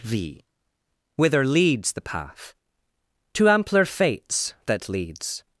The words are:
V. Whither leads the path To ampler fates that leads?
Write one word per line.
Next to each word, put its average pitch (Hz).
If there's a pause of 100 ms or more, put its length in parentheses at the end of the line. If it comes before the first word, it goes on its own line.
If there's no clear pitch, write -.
V. 98 (720)
Whither 151
leads 143
the -
path - (800)
To 214
ampler 202
fates - (120)
that -
leads? 85 (160)